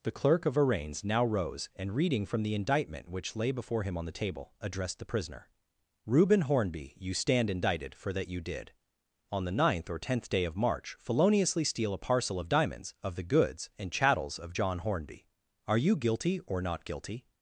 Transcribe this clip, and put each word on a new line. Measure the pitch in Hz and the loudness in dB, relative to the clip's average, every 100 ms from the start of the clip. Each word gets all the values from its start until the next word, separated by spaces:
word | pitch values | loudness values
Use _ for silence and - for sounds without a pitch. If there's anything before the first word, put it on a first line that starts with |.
The | - | -4
Clerk | - 139 170 165 | 0 4 4 4
of | 131 | 4
Arraigns | 139 95 76 - | 4 2 -2 -4
now | 101 113 | 0 2
rose | 120 104 78 67 - | 4 2 0 -4 -10
and, | - 98 | -6 -4
reading | 110 175 123 | 0 2 0
from | 98 113 | 0 -2
the | 107 | 0
indictment | 107 101 143 123 76 - | -2 2 0 0 -10 -6
which | 92 - | -6 -6
lay | 110 117 | -2 -2
before | 127 - 113 | -2 -2 -2
him | 98 85 | 0 -2
on | |
the | 82 | -4
table, | - 101 76 65 _ | -4 -4 -4 -12 _
addressed | 104 90 92 - | -8 -4 -6 -6
the | |
prisoner | - 110 82 64 - _ _ _ _ _ - | -4 -4 -4 -12 -16 _ _ _ _ _ 2
"Reuben | 131 185 208 | 4 6 4
Hornby, | 139 139 98 80 69 - | 4 2 2 -2 -10 -8
you | 92 | -4
stand | 92 - 123 110 | -2 2 2 2
indicted | 92 101 85 67 | 2 0 0 -4
for | - 101 | -8 -4
that | 92 90 | -4 -2
you | 90 | -4
did, | 85 71 57 _ _ _ _ _ _ | -4 -8 -10 _ _ _ _ _ _
on | 98 | -4
the | 90 | -2
ninth | 101 160 92 - | 2 2 0 -4
or | 82 | -6
tenth | - 123 - | -2 -2 0
day | 98 | 0
of | 87 | 0
March, | 85 117 73 - - | 0 0 0 -6 -12
feloniously | - 120 190 208 180 170 | -2 2 4 4 2 0
steal | 151 - 107 | -2 -2 -2
a | 95 | -2
parcel | - 127 - 92 | 0 0 0 -4
of | 85 | 0
diamonds | 147 131 60 - _ | 0 0 -4 -12 _
of | 98 | -6
the | 90 | -6
goods | 90 151 85 67 - - | 2 4 4 -2 -14 -8
and | 95 | -6
chattels | - 135 113 73 - | 2 2 2 -2 -8
of | 85 | -6
John | 87 98 87 | -2 0 0
Hornby. | 110 92 76 53 _ _ _ _ - | -2 -4 -6 -14 _ _ _ _ 0
Are | 110 | 2
you | 156 185 | 4 2
guilty | 117 113 170 190 | 2 0 0 -2
or | - 92 | -2 -2
not | 90 85 | -2 -4
guilty?" | - 78 - 113 _ _ | -6 -8 -6 -10 _ _